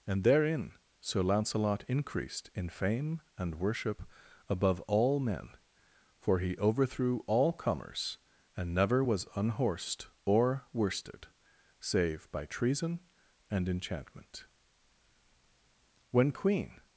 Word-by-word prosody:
And 95 -1 0
therein 150 0 +4 0.2
Sir 95 - 0
Lancelot 105 +1 +2
increased 140 +3 -3
in 90 - -5
fame 130 - -2 0.2
and 85 -4 -5
worship 105 +2 -2 0.4
above 95 -2 +2
all 120 +7 +3
men, 100 - -4 0.6
for 95 - +2
he 90 0 -2
overthrew 125 +2 +2
all 125 +10 +4
comers, - - -3 0.4
and 85 -1 -4
never 100 +8 +4
was 110 -8 +1
unhorsed 110 -2 -1 0.2
or 125 +6 +4
worsted, 105 -6 -3 0.5
save 80 -3 0
by 75 -1 -5
treason 165 - -1 0.4
and 95 -3 0
enchantment. 90 -1 -6 1.6
When 125 +4 +5
Queen 200 +5 0
105 Hz, 105 wpm, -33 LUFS, 95-130 Hz, 1.6 s, When